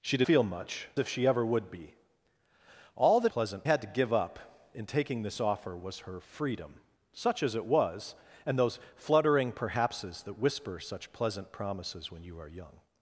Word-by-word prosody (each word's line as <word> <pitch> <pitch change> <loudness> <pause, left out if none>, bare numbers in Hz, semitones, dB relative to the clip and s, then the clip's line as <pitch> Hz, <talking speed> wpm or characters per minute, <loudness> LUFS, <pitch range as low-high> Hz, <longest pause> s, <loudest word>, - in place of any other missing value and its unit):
She 135 - +1
did 130 - +4
feel 150 -1 +7
much, 95 -2 -6
if - - 0
she 130 +1 +1
ever 120 -3 +4
would 115 -5 0
be. 85 -4 -15 1.0
All 235 - +7
that 230 -1 +3
pleasant 110 - -4
had 150 -3 +4
to 110 - -10
give 125 +3 0
up - - 0 0.4
in 110 - -9
taking 135 -2 -1
this 105 - -5
offer 105 -3 -1
was 95 +2 -10
her 90 -1 -12
freedom, 110 - -6 0.4
such - - -1
as - - +1
it - - -3
was - - +1 0.3
and 130 -1 0
those 125 0 +2 0.2
fluttering 150 -4 +4
perhapses 110 -6 -3
that 100 - -12
whisper 140 -10 -1
such - - -10
pleasant 105 -5 -4
promises 95 -4 -7
when 85 -1 -16
you 85 -1 -15
are 75 -2 -14
young. 85 -3 -17
110 Hz, 185 wpm, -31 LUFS, 90-130 Hz, 1.0 s, feel